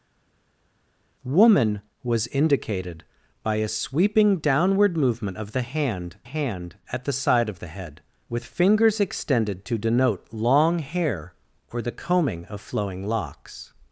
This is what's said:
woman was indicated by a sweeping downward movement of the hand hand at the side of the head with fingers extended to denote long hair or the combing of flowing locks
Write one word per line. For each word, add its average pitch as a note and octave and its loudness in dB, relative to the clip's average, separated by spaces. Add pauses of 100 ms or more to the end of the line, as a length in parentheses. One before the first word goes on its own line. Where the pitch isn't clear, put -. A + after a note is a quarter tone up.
(1200)
woman C3 4 (200)
was A#2 0
indicated G2 0 (400)
by G#2+ 0
a G#2+ 0
sweeping G3+ 2
downward F3 2
movement A#2 0
of G#2 -8
the B2+ -2
hand A#2 -4
hand G#2 -6 (160)
at B2 -6
the C#3 -2
side A#2+ 0
of G2 -8
the E2+ -10
head D#2+ -10 (260)
with A#2+ -4
fingers G#3 2
extended A2+ 0
to A#2 -2
denote A2+ 2
long C#3+ 2
hair C3+ -4 (360)
or A#2+ -4
the A#2 -4
combing B2 -2
of G#2 -8
flowing G2 -4
locks - -6 (180)